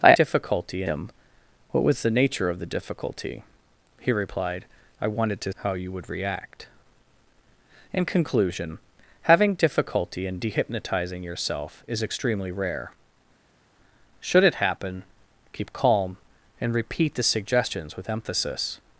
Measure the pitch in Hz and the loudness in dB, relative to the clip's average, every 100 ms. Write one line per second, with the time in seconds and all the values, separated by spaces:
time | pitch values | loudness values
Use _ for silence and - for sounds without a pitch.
0 | - 135 151 143 - 92 - 95 92 76 | 10 8 6 2 0 -4 -2 -4 -2 -4
1 | 95 _ _ _ _ _ _ - 143 131 | -6 _ _ _ _ _ _ 2 2 2
2 | 113 117 135 - 90 90 90 95 - 85 | 2 2 2 2 -2 -2 -4 -6 -6 -8
3 | - - - 60 - _ _ _ _ _ | -8 -6 -8 -10 -14 _ _ _ _ _
4 | - 110 98 98 90 90 - - - _ | -2 0 -2 -4 -4 -4 -10 -20 -20 _
5 | 110 107 110 101 98 - 101 92 92 92 | -4 0 0 0 -4 -4 -4 -2 -4 -8
6 | 87 87 98 95 - - - - _ _ | -8 -6 -4 -6 -10 -20 -20 -20 _ _
7 | _ _ _ _ _ _ _ - - 175 | _ _ _ _ _ _ _ -20 -6 -2
8 | 175 180 156 123 92 - 85 78 _ _ | 0 0 2 2 2 0 -8 -10 _ _
9 | - _ - 170 202 180 156 - 139 101 | -20 _ 4 6 6 4 2 2 0 -2
10 | - - 92 92 107 147 - 107 - 95 | -2 -4 -4 -2 -2 -2 -2 -6 -2 -2
11 | 90 90 87 85 - 73 73 - - 113 | -2 -6 -8 -6 -4 -4 -6 -12 -6 -4
12 | 110 - 123 104 95 92 95 73 - - | -4 -2 -2 0 -2 -2 -2 -4 -8 -16
13 | _ _ _ _ _ _ _ _ _ _ | _ _ _ _ _ _ _ _ _ _
14 | _ _ - 180 190 - 98 90 95 92 | _ _ 2 4 4 2 -2 -2 -6 -8
15 | - _ _ _ _ - 101 - 131 104 | -12 _ _ _ _ -10 -10 2 4 4
16 | 92 92 _ _ _ _ 120 117 113 - | 0 -8 _ _ _ _ -2 -2 -2 0
17 | 160 - - 113 98 123 120 95 78 - | 0 2 0 0 2 2 2 -6 -6 -8
18 | 92 110 - - 76 67 - - _ | -6 -4 -2 -4 -2 -4 -6 -10 _